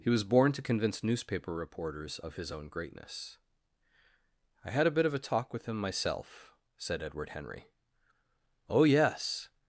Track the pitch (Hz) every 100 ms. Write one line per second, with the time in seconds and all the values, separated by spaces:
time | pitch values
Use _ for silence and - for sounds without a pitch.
0 | 120 120 98 123 139 139 135 113 107 -
1 | 107 120 - 92 - 82 82 - 82 76
2 | 76 - 82 85 82 76 76 85 80 -
3 | - - - - _ _ _ _ _ _
4 | _ _ _ _ _ _ - 117 160 151
5 | 160 139 - 117 127 117 - 110 98 -
6 | 87 87 - - - _ _ _ - 82
7 | 78 73 73 78 67 - - _ _ _
8 | _ _ _ _ _ _ - 107 156 139
9 | 143 - - - - _